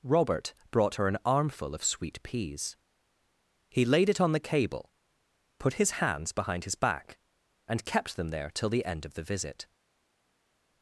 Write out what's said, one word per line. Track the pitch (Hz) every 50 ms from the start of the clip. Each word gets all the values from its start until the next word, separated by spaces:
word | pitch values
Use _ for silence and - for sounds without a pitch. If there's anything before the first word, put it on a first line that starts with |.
| -
Robert | 123 143 170 160 120 85 65 - - - - - -
brought | - 117 104 101
her | - - 101 98
an | 98 - _
armful | 123 131 143 147 151 - - - 71 73
of | 78
sweet | - - - - 87 78 - -
peas. | _ - - 120 101 73 71 73 - - - _ _ _ _ _ _ _ _ _ _ _ _ _ _ _ _ _ _ _
He | - 131 123
laid | 117 135 165 196 202
it | 196 -
on | 185 165
the | 156 -
cable, | - - 156 147 117 80 69 - - _ _ _ _ _ _ _ _ _ _ _ _ _ _ _
put | - 135 -
his | - 208 -
hands | - - 180 135 82 71 80 -
behind | - - 98 - 90 87 -
his | 101 -
back, | _ - 120 82 69 - - - _ _ _ _ _ _ _ _ _ _
and | - 113 107 -
kept | - - 220 - - -
them | - 85 80
there | 80 78 71 76
till | _ - 113 107
the | 113 120 -
end | 90 85 78 78
of | 78 -
the | -
visit. | 80 - 101 92 80 73 - - - _ _ _ _ _ _ _ _ _ _ _ _ _ _ _ _ _ _ _ _ _ _ _